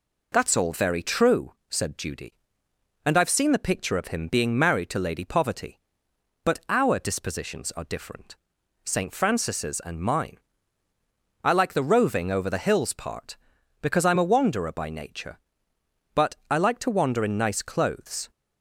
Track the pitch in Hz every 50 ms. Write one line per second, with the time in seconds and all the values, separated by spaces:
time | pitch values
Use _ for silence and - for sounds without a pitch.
0 | _ _ _ _ _ _ - 233 254 - - 113 92 82 82 - 101 90 87 87
1 | - - - - 233 247 226 92 65 - _ _ _ _ - - - 78 71 -
2 | - 78 69 - 67 58 _ _ _ _ _ _ _ _ _ _ _ _ _ _
3 | _ 147 156 180 175 - - - 277 302 285 - - - 185 - - - 101 90
4 | 85 - - 82 80 82 - 123 120 117 117 123 156 175 156 98 87 - - 104
5 | 90 85 82 85 90 _ - 170 156 127 95 - - - - _ _ _ _ _
6 | _ _ _ _ _ _ _ _ _ 165 160 - _ - 196 247 277 254 160 92
7 | - 101 - - - - - 87 - - - - - - - 85 82 _ - 82
8 | - - - - - - - _ _ _ _ _ _ _ _ _ _ - - 110
9 | 95 - - - 185 202 233 233 - - 104 - - 78 73 - - 85 85 80
10 | 87 110 143 160 127 - - _ _ _ _ _ _ _ _ _ _ _ _ _
11 | _ _ _ _ _ _ _ _ - 143 175 180 185 175 - 151 135 139 214 247
12 | 233 143 - 95 85 92 95 98 90 95 92 92 - 196 214 185 120 - - -
13 | - - 57 - _ - - _ _ _ _ _ _ _ _ _ - 147 - 180
14 | 160 180 175 175 175 170 220 262 285 214 127 101 85 80 - - 78 80 78 78
15 | 73 - _ - - - - _ _ _ _ _ _ _ _ _ _ _ _ _
16 | _ _ _ - 151 - - _ _ _ 147 160 180 220 240 - - 262 214 190
17 | 156 131 120 117 107 104 104 104 117 107 98 - - - - 170 151 107 69 -
18 | _ - - - - - _ _ _ _ _ _